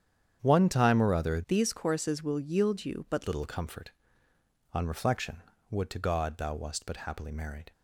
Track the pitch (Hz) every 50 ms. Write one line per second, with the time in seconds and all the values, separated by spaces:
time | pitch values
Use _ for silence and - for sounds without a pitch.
0 | _ _ _ _ _ _ _ _ - 131 143 170 190 180 - 127 120 117 117 113
1 | 110 104 90 82 80 82 80 82 85 - 190 202 226 214 - - - 170 160 156
2 | - 160 151 147 156 147 147 147 139 147 165 190 208 208 208 190 - - - -
3 | - _ 208 196 - - 85 73 73 - - - 85 82 - - - - _ _
4 | _ _ _ _ _ _ _ _ _ _ _ _ _ _ - 85 87 80 80 -
5 | - 123 127 - - - - 87 - - _ _ _ _ 113 101 92 - - -
6 | - 90 85 82 80 78 78 - 76 76 76 78 78 76 78 - - - 82 -
7 | - 82 80 - 76 80 76 78 78 76 73 76 76 - _ _